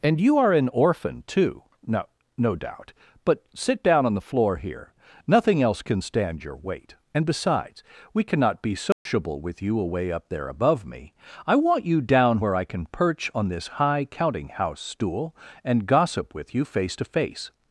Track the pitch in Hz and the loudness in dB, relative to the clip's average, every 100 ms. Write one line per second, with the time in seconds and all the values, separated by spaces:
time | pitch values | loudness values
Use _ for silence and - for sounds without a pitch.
0 | 147 160 233 294 240 165 127 - 160 160 | 0 2 4 4 4 4 2 2 2 2
1 | - 120 - - 170 - _ _ - 110 | -6 -8 -2 0 0 -2 _ _ -4 -4
2 | - _ _ - 117 85 60 - - _ | -4 _ _ -2 -2 -2 -8 -12 -20 _
3 | _ _ - 147 _ - - 262 185 160 | _ _ 0 0 _ -4 -2 2 4 4
4 | 127 101 - 131 107 90 95 60 - _ | 4 0 -2 2 2 0 -6 -12 -16 _
5 | _ - - 220 226 175 120 98 - 101 | _ -12 2 4 4 4 2 0 -2 -4
6 | - 117 92 80 71 71 92 76 _ - | -2 -2 -2 -6 -12 -12 -10 -10 _ -20
7 | _ 147 160 - 190 135 - - _ - | _ -4 -2 -2 0 -2 -4 -18 _ -20
8 | - 214 220 160 117 - 113 98 - - | -6 -4 0 2 2 0 -4 -4 -2 -4
9 | - 110 78 73 85 85 98 110 90 87 | 0 -2 -2 -8 -8 -6 -2 0 0 -2
10 | 90 82 _ 80 67 71 127 151 73 62 | -2 -4 _ -8 -8 0 0 0 -6 -16
11 | 69 _ - - - 254 330 339 170 165 | -18 _ -20 -10 0 2 2 0 2 0
12 | 120 131 123 113 107 92 92 90 82 - | 4 4 4 2 0 0 -2 -6 -8 -2
13 | 175 156 - 120 101 87 - - 143 147 | -2 -2 -4 -2 -2 -4 -8 -2 0 0
14 | 143 - 165 98 71 - 90 76 - - | -4 -2 -2 -2 -10 -4 -4 -4 -14 -4
15 | 101 90 160 _ - - - 120 98 139 | -4 -2 -8 _ -20 -10 -2 -2 4 2
16 | 175 - - 78 73 120 147 104 92 - | 2 -2 -6 -10 -6 -4 -2 -2 -4 -4
17 | - 165 143 - - _ _ | -4 -2 -4 -6 -16 _ _